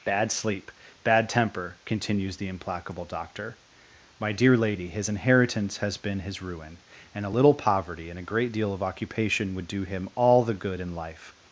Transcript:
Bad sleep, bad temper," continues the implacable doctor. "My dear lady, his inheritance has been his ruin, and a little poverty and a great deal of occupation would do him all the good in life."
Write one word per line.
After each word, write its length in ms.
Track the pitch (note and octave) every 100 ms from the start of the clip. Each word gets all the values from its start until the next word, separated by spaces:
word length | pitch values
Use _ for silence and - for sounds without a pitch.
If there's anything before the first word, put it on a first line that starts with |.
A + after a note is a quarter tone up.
Bad 260 | - G2 A2
sleep, 400 | - A2+ F#2+ - - - -
bad 260 | A#2 A2+ A2
temper," 480 | A#2+ A2 F#2+ F2 -
continues 520 | - G#2+ - G#2 G2 F#2
the 100 | G2
implacable 580 | F#2 G2 F2 F2+ F2+
doctor. 540 | E2+ E2+ E2+ - A2 A#2+ _ _ - - - _
"My 140 | G#2+
dear 260 | G2+ B2+ B2
lady, 300 | A2 G2 F2+
his 220 | F2+ G2+
inheritance 760 | G#2 B2+ B2+ A#2+ A2 G2+ -
has 140 | G#2 F#2+
been 220 | G#2 F#2+
his 200 | F#2 F#2+
ruin, 400 | F#2 E2+ D#2 E2+ _ - -
and 120 | G#2 G2+
a 100 |
little 220 | A2 C#3+ D3
poverty 560 | - G2 F2 E2+ E2
and 80 | F2
a 100 | F2
great 220 | A2 A#2+
deal 220 | A2 G#2
of 100 | F#2+
occupation 720 | F#2+ - G#2 - A2 - G2+ F#2
would 100 | F2
do 160 | G2
him 260 | F#2 F#2+ F#2+
all 300 | - B2 B2
the 100 | A2+
good 260 | G2+ G2+ F2+
in 140 | F2+
life." 400 | E2+ E2 D#2+ - - _